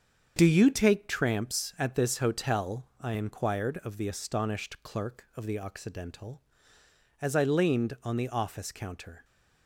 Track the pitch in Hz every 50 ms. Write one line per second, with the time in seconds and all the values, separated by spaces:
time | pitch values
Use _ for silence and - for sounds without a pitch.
0 | _ _ _ _ _ _ _ - 170 165 156 175 226 277 269 - 214 214 202 202
1 | - - - - 143 120 110 104 117 - - - - - - - 135 131 131 -
2 | 123 123 - - 127 117 113 - - 135 117 104 92 90 107 123 - _ _ _
3 | - 123 113 107 107 104 - - - 110 101 98 101 123 151 180 - 113 101 104
4 | 107 101 101 - - - - 107 107 107 107 101 - - - _ _ - - 113
5 | 101 117 123 - - _ _ - 110 107 104 104 98 98 _ - - 107 90 95
6 | 87 85 - - 98 110 139 151 _ _ _ _ _ _ - - _ _ _ _
7 | _ _ _ _ 143 143 131 156 143 135 147 165 185 170 139 120 117 113 123 -
8 | - 117 117 117 123 123 120 117 107 101 - - 95 - - - 110 92 - -
9 | - - 85 - _ _ _ _ _ _ _ _ _